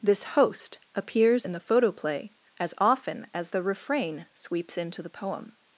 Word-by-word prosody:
This 205 Hz, -2 st, +4 dB
host 285 Hz, -, +2 dB, 0.2 s
appears 230 Hz, 0 st, +4 dB
in 185 Hz, -, -5 dB
the 170 Hz, -, -7 dB
photoplay 210 Hz, -5 st, +1 dB, 0.3 s
as 175 Hz, -1 st, -3 dB
often 255 Hz, +6 st, +2 dB
as 175 Hz, 0 st, -5 dB
the 190 Hz, -, -1 dB
refrain 195 Hz, -, -2 dB
sweeps 170 Hz, 0 st, -5 dB
into 175 Hz, 0 st, -5 dB
the 170 Hz, -, -12 dB
poem. 225 Hz, +4 st, -8 dB
195 Hz, 155 wpm, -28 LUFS, 175-230 Hz, 0.3 s, This